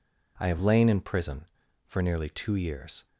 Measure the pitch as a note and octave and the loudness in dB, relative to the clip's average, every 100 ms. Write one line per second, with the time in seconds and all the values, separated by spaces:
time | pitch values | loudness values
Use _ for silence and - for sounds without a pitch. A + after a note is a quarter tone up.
0 | _ _ _ - F2+ E2 G2 A2+ A#2 G2+ | _ _ _ -4 -2 2 4 6 6 2
1 | - F#2+ E2 C#2 - _ _ _ _ F#2+ | 0 -4 -4 -8 -14 _ _ _ _ -2
2 | F2+ E2+ D2+ - - G2 E2+ C#2 D#2+ - | 0 0 -4 -6 -4 -2 -2 -6 -10 -14
3 | _ | _